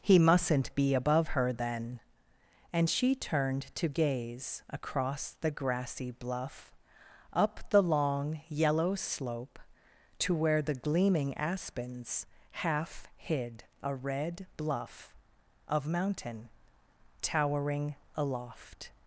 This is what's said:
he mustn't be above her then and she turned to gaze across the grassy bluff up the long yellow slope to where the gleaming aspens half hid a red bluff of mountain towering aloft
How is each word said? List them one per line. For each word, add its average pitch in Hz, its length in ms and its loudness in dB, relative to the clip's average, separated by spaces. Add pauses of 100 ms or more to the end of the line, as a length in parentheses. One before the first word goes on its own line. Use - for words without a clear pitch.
he 190 160 8
mustn't 165 560 4
be 139 200 2
above 151 360 2
her 127 240 2
then 120 480 -4 (720)
and 170 160 4
she 254 260 2
turned 139 600 -2
to 165 120 0
gaze 127 800 -2
across 135 720 -4
the 160 100 0
grassy 127 600 -4
bluff 123 600 -6 (640)
up - 260 2 (100)
the 202 120 8
long 147 680 0
yellow 160 480 2
slope 123 640 -6 (600)
to - 140 0
where 156 280 2
the 143 120 -2
gleaming 151 600 2
aspens 123 920 -6 (260)
half - 640 -4
hid 120 480 -4 (180)
a 139 120 -2
red 139 520 -4 (100)
bluff 139 580 -6 (540)
of 147 180 0
mountain 156 640 -4 (720)
towering 147 720 -2 (200)
aloft 123 760 -6 (140)